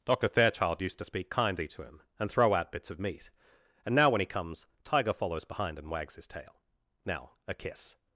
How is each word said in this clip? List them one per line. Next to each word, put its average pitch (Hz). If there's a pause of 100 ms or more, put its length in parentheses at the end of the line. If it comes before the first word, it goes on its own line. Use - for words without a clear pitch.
Doctor 120
Fairchild 98
used 92
to -
speak -
kindly 95
to -
him, 76 (180)
and 104
throw 113
out 85
bits -
of 80
meat, 95 (560)
and 113
now 147
when 110
he 92
comes, 85 (180)
Tiger 113
follows 85
behind 85
and 76
wags 78
his -
tail. - (440)
Now, 76 (160)
a 95
kiss." - (180)